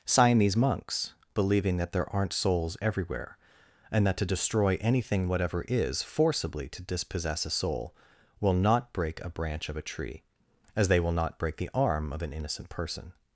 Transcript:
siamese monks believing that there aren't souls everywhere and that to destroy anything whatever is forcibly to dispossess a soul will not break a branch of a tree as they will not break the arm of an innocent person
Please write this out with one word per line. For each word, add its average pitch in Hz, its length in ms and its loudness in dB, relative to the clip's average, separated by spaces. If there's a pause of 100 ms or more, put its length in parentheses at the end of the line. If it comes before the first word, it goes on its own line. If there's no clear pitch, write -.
siamese 113 520 6
monks - 560 -2 (200)
believing 98 440 2
that 85 140 -2
there - 180 0
aren't 98 240 -2
souls 85 480 0
everywhere - 560 -4 (540)
and 107 140 4
that 95 120 2
to 104 80 0
destroy 95 560 2
anything 107 460 2
whatever 90 400 0
is 76 340 0
forcibly 82 680 -2
to - 120 -14
dispossess 82 640 -4
a 82 40 -8
soul 69 440 -4 (460)
will 98 140 4
not 107 400 2
break 80 280 -4
a 87 80 -8
branch 78 400 -4
of 78 80 -6
a 76 40 -6
tree - 420 -8 (520)
as 104 120 4
they 90 120 6
will 85 120 2
not 82 260 0
break 80 200 -4
the 90 160 -4
arm 78 380 0
of 78 100 -6
an 76 120 -6
innocent 78 360 -8
person - 440 -8 (220)